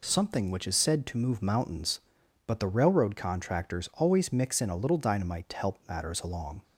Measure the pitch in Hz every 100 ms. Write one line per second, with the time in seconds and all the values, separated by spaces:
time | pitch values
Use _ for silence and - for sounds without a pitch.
0 | - - 202 127 95 92 - - - 156
1 | - 117 123 113 95 110 - 80 82 -
2 | _ _ _ _ - 113 98 107 156 190
3 | 107 101 92 90 - 87 87 87 - -
4 | 165 190 180 127 131 - 110 87 131 170
5 | 117 101 90 85 - - 98 - - 85
6 | 78 85 87 87 73 78 _